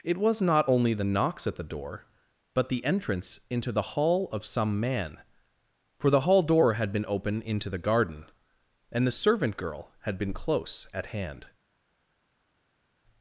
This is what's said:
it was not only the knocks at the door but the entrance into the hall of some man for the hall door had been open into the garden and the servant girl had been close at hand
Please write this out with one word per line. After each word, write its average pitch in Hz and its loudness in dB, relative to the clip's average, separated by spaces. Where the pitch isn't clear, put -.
it 175 0
was 220 2
not 160 4
only 120 4
the 104 0
knocks 101 0
at 101 -4
the 87 -8
door 76 -8
but 127 0
the 123 -2
entrance 135 -2
into 120 -2
the 101 0
hall 175 0
of 107 -6
some 107 0
man 110 -4
for 143 4
the 139 6
hall 185 4
door 147 4
had 107 -2
been 104 0
open 104 -2
into 107 -2
the 90 -4
garden 87 0
and 123 2
the 120 2
servant 190 2
girl 76 -8
had 98 -4
been 98 -2
close - -4
at 95 -6
hand 80 -8